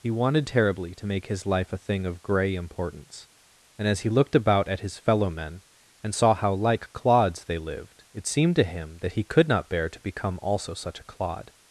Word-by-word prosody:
He 120 - -4
wanted 130 +6 +2
terribly 95 -8 +1
to 105 - -11
make 100 -2 -3
his 100 -2 -6
life 95 -1 0
a - - -3
thing 95 0 -4
of 90 -1 -6
grey 95 0 +1
importance, 85 -4 -9 0.5
and 105 - -2
as 105 -3 +2
he 110 - -1
looked 135 +4 +3
about 100 -3 +4
at 95 -1 -3
his 100 -3 -8
fellow 105 -4 +2
men 80 +3 -10 0.4
and 110 -1 -5
saw 110 +1 +6
how 100 0 0
like 110 +3 0
clods 120 -8 +3
they 85 - -4
lived 80 0 -11
it - - -10
seemed 165 +4 +3
to - - +7
him 80 -2 -9
that 90 0 -4
he 110 - -1
could 160 +10 +5
not - - 0
bear 80 -2 -1
to - - -16
become 95 -2 -5
also 100 +1 -2
such - - -9
a - - -21
clod. - - -7
100 Hz, 220 wpm, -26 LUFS, 90-110 Hz, 0.5 s, to